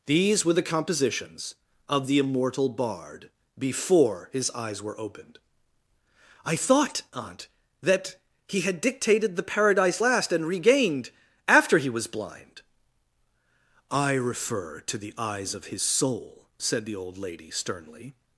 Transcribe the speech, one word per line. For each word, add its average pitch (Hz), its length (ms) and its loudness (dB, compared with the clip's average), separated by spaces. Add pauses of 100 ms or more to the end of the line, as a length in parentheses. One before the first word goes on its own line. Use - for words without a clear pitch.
These 190 380 4
were 170 100 2
the 170 100 2
compositions 143 920 -2 (320)
of 139 200 0
the 143 120 4
immortal 135 500 0
bard 98 600 -8 (280)
before 127 720 2
his 131 200 -2
eyes 110 300 -8
were 104 160 -10
opened." 101 420 -14 (1040)
"I 160 100 0
thought, 262 460 2 (100)
aunt, 101 380 -12 (320)
that 185 340 0 (320)
he 196 140 -2
had 175 180 -2
dictated 214 560 0
the 185 80 -4
Paradise 196 580 2
Last 226 360 2
and 160 120 0
Regained 185 680 2 (360)
after 262 300 6
he 139 100 0
was 113 200 -4
blind." - 520 -10 (1300)
"I 139 220 2
refer 113 680 -4
to - 160 -8
the 104 180 -12
eyes 101 380 -6
of 98 120 -12
his - 160 -8
soul," - 680 -2 (100)
said 113 280 -4
the 107 100 -6
old 92 240 -10
lady 82 320 -12
sternly. 92 640 -10 (220)